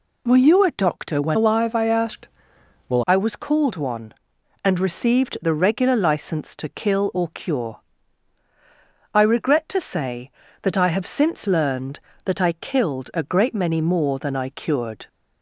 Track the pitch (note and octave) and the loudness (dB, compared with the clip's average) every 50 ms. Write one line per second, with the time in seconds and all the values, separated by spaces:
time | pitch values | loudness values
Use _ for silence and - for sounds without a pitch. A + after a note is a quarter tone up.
0 | _ _ _ _ _ A#3+ B3 B3+ B3+ C#4+ E4+ G4 G4+ F4 - - G3 F3 - _ | _ _ _ _ _ 4 4 6 8 8 8 6 6 4 2 0 0 0 0 _
1 | - - D#3 C#3+ C#3+ D#3 D3+ A3 A3+ G#3+ A3 A3+ A#3 A3+ A#3 A3+ A3+ A3+ A3+ A3+ | -8 -2 -2 0 0 2 2 2 2 4 2 2 0 0 0 0 0 2 0 0
2 | A3+ A3+ - - - _ _ _ _ _ _ _ _ _ _ _ _ _ B2+ B2 | 0 -4 -6 -14 -16 _ _ _ _ _ _ _ _ _ _ _ _ _ 0 0
3 | A#2 - F#3 F#3+ F#3+ A3+ - - - - D4+ D#4 D4+ C4 - E3 D3 C3 A#2+ A2+ | 4 4 2 2 2 -2 -4 -6 -2 0 0 2 2 0 -2 -2 -4 -4 -4 -6
4 | A2+ G#2+ - _ _ _ _ _ _ _ _ _ - G3 F#3+ F3 F#3 F#3 - - | -8 -14 -18 _ _ _ _ _ _ _ _ _ 0 0 2 2 0 -2 -2 0
5 | - A#3 A#3+ B3+ C4 - - - - E3 D#3 D3+ F3 G3+ A#3 - B3+ B3+ B3+ A#3 | 0 2 2 2 0 -2 -6 -4 -2 -2 0 2 2 0 2 2 0 2 2 2
6 | F#3 D#3+ D3+ D3+ - - E3 D#3 D3+ - - - - C#3+ _ - - G#3 G3 G3 | 2 0 0 0 -4 -6 -6 -6 -6 -8 -12 -10 -10 -10 _ -4 -2 0 0 0
7 | G3+ G3+ - F3+ F3 E3 _ - - - D#3 B2+ A#2 A2+ A2 - _ _ _ _ | 0 -2 -2 -2 -4 -4 _ -10 -4 -4 -2 -2 -4 -6 -10 -14 _ _ _ _
8 | _ _ _ _ _ _ _ _ _ _ _ _ _ _ _ _ _ _ _ _ | _ _ _ _ _ _ _ _ _ _ _ _ _ _ _ _ _ _ _ _
9 | _ _ - G#3+ G#3+ G#3+ A3+ A#3 - C4 C#4+ D#4+ - - - F#4+ - - - E3+ | _ _ 2 2 4 4 2 0 2 2 0 0 0 -2 -6 -6 -6 -4 -6 -4
10 | C#3 B2+ B2 A#2+ B2+ - _ _ _ - _ _ - F#3+ F3 G3+ F3+ F3+ D#3+ G3 | -4 -4 -6 -8 -12 -14 _ _ _ -20 _ _ -4 -2 0 0 0 0 0 -2
11 | F3+ - - - C#4+ E4 E4+ - - G3+ F3+ E3 D3+ C#3 C3 B2+ C3 C3+ C#3+ - | -4 -6 -2 0 0 0 0 -4 -2 0 0 0 0 0 -2 -4 -6 -8 -10 -12
12 | _ _ _ _ _ - F3+ - F#3+ F3 E3 _ - - - C4+ A3 D#3 C3+ C3 | _ _ _ _ _ -6 -2 0 0 0 0 _ -10 -2 0 0 0 0 -2 -6
13 | C3 - - E3+ C#3 _ - F3+ A3 C4 - G3+ F#3 E3 E3 E3 D#3 E3 F3+ F3 | -8 -6 -6 -6 -6 _ 0 0 0 0 0 -2 -2 0 0 0 0 0 0 0
14 | D3+ C#3+ C3+ C3+ - C#3+ C3+ C3+ C3 C3 _ - - - D3+ B2+ A#2+ A2+ A2 _ | 0 0 -2 -2 -4 -4 -4 -4 -6 -6 _ -8 -4 -2 -2 -2 -2 -6 -8 _
15 | - _ _ _ _ _ _ _ | -16 _ _ _ _ _ _ _